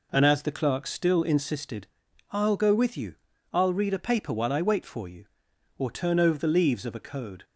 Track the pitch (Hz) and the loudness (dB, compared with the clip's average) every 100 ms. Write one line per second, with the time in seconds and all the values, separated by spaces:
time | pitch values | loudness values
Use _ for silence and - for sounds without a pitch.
0 | _ 135 143 139 - - 151 135 - - | _ 2 4 4 -2 0 0 0 -4 -2
1 | 175 185 165 147 - 147 - 107 - _ | 0 2 2 0 0 -8 -6 -10 -10 _
2 | _ _ _ 208 208 202 208 214 240 - | _ _ _ -2 0 2 2 2 0 -2
3 | 101 - _ _ _ 175 185 180 202 190 | -8 -10 _ _ _ 0 0 0 -2 -2
4 | - 240 - 110 117 143 185 214 - 123 | -2 -2 -2 -2 0 0 2 0 -2 -10
5 | 92 90 - _ _ _ _ _ 127 - | -10 -12 -18 _ _ _ _ _ -6 -2
6 | 175 175 170 151 156 170 165 113 113 113 | 0 4 4 2 2 4 4 2 -4 -8
7 | - 139 113 90 - | -10 -8 -8 -12 -16